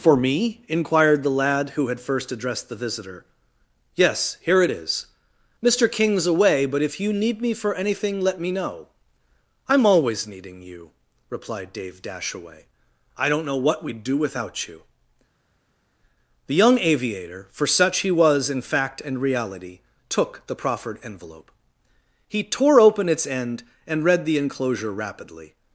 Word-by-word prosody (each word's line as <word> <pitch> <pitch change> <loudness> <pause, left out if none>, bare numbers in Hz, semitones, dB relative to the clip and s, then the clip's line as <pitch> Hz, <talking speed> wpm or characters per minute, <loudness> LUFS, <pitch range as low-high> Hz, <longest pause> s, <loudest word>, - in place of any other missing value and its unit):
"For 160 -4 +6
me?" 210 - -1
inquired 160 -3 +3
the 145 - 0
lad 140 +1 0
who 145 -4 -1
had 125 0 -5
first 130 0 -4
addressed 125 -1 -6
the 120 -1 -11
visitor. 110 -6 -7 0.7
"Yes. - - +2
Here 185 +2 +4
it 175 - +2
is. 80 -1 -4 0.5
Mister 240 0 +4
King's 210 -5 +1
away, 165 -5 +4
but 140 +2 -1
if 150 +5 -3
you 210 +1 -1
need 220 +2 -2
me 240 -1 0
for 210 -2 -3
anything 200 +1 -3
let 185 -1 0
me 175 +2 -4
know." 190 - -6 0.8
"I'm 265 -4 +4
always 135 - +3
needing 95 -2 -16
you," 85 -3 -17 0.4
replied 95 -4 -9
Dave 95 0 -11
Dashaway. - - -9 0.5
"I 130 - +1
don't 150 +2 +1
know 140 -2 -3
what 155 +4 0
we'd 115 -2 -8
do 130 +5 -2
without 150 -2 -4
you." - - -19 1.6
The 140 - -2
young 235 +6 +7
aviator 100 - -2
for 145 - -2
such 185 +4 +4
he 190 - 0
was 150 -5 +4
in 130 -2 -3
fact 135 +1 -2
and 130 -3 -7
reality 95 -9 -4 0.3
took - - -2
the - - -6
proffered - - -5
envelope. 80 -2 -16 0.8
He 210 -1 -3
tore 265 +3 +5
open 210 -3 +6
its 160 -1 +1
end 120 -3 -5 0.2
and 155 -1 -2
read 175 -1 +3
the 160 -2 +1
enclosure 130 -6 -3
rapidly. 80 -6 -11
145 Hz, 160 wpm, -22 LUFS, 120-185 Hz, 1.6 s, young